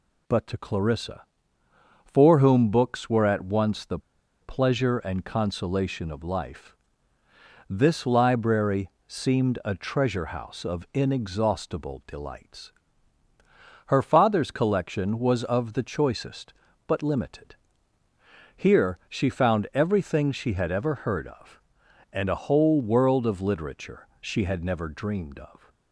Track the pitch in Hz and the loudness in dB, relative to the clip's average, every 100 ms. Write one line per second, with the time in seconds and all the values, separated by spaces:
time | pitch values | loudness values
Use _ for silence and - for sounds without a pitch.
0 | _ _ _ 113 - - - 104 104 113 | _ _ _ -2 -2 -12 -4 0 0 0
1 | - - _ _ _ _ _ _ _ _ | -6 -16 _ _ _ _ _ _ _ _
2 | _ 135 147 156 135 127 113 110 123 - | _ 6 8 8 8 6 6 4 2 -4
3 | - 113 104 101 92 107 107 101 - 87 | 0 2 2 0 0 0 0 -2 -6 -10
4 | _ _ _ _ - - 131 120 127 123 | _ _ _ _ -12 0 0 2 0 -2
5 | 95 95 - 117 104 - 92 95 95 - | -4 -6 -4 -2 -2 -4 -2 -2 -2 -4
6 | 82 73 82 92 65 - - _ _ _ | -8 -8 -6 -6 -6 -14 -20 _ _ _
7 | _ _ _ _ - - _ 98 143 165 | _ _ _ _ -20 -20 _ 2 2 2
8 | 127 120 123 123 113 110 104 98 98 _ | 0 4 4 2 2 2 2 -2 -4 _
9 | _ - 135 131 127 120 110 95 - 143 | _ -6 0 2 0 -2 -6 -6 -4 -2
10 | 131 92 78 76 57 - - 87 90 135 | -2 -2 -6 -8 -12 -10 -6 -6 -6 -2
11 | 135 135 98 95 110 90 - 82 69 67 | 0 -2 -4 0 0 0 -6 -10 -8 -12
12 | - 73 71 64 _ - - _ _ _ | -12 -12 -10 -12 _ -20 -20 _ _ _
13 | _ _ _ _ _ _ - - - 135 | _ _ _ _ _ _ -20 -20 0 0
14 | - 156 208 202 131 - 110 98 - - | 4 6 6 2 -2 0 0 0 -2 -4
15 | 95 113 123 123 - 123 117 120 117 - | -4 -2 0 0 0 -2 -2 -6 -6 -2
16 | 147 117 - - - _ _ _ - 160 | -2 -2 -10 -16 -20 _ _ _ -4 -2
17 | 147 139 85 - - - _ _ _ _ | 0 -2 -4 -12 -20 -20 _ _ _ _
18 | _ _ _ - - _ 190 196 92 90 | _ _ _ -20 -20 _ 4 4 2 -4
19 | _ - 135 - 123 110 98 131 165 202 | _ -2 -2 2 2 2 0 -2 2 0
20 | - 156 143 127 131 92 85 92 147 139 | 0 0 0 -2 -4 -2 -2 -2 -4 -6
21 | - 90 64 - - - _ _ _ _ | -4 -4 -6 -18 -20 -20 _ _ _ _
22 | _ 98 95 85 - 147 156 156 107 117 | _ -6 -4 -4 0 2 4 2 2 2
23 | 131 131 117 95 95 95 76 - - - | 4 2 0 -2 -2 -2 -6 -12 -16 -18
24 | - _ - 117 90 95 87 82 82 73 | -20 _ -6 -2 -2 -2 -4 -4 -6 -8
25 | 104 101 78 71 - - _ _ _ | -6 -6 -8 -14 -20 -20 _ _ _